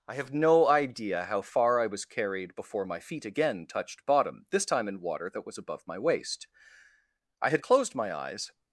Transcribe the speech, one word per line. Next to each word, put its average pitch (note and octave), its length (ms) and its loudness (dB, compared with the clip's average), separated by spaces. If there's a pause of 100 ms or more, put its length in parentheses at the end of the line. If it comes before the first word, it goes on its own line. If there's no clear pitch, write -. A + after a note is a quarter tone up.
"I A2 80 -8
have C3+ 180 -6
no D#3 340 8
idea A2+ 580 0
how G2+ 160 -2
far A#2+ 380 4
I A#2 80 2
was G2+ 180 -6
carried F#2+ 500 -4
before F#2+ 300 -4
my F2 140 -6
feet D3+ 260 -10
again G#2 420 -2
touched - 380 -8
bottom, A#2 460 2
this G3 140 0
time B2 220 0
in G2 140 -8
water F2 320 -4
that G#2 120 -8
was A2 120 -12
above E2 280 -10
my E2+ 120 -8
waist. A#2+ 500 -4 (960)
I B2 80 0
had D#3 140 2
closed B3+ 340 2
my G#2 180 -4
eyes. D2 400 -8 (200)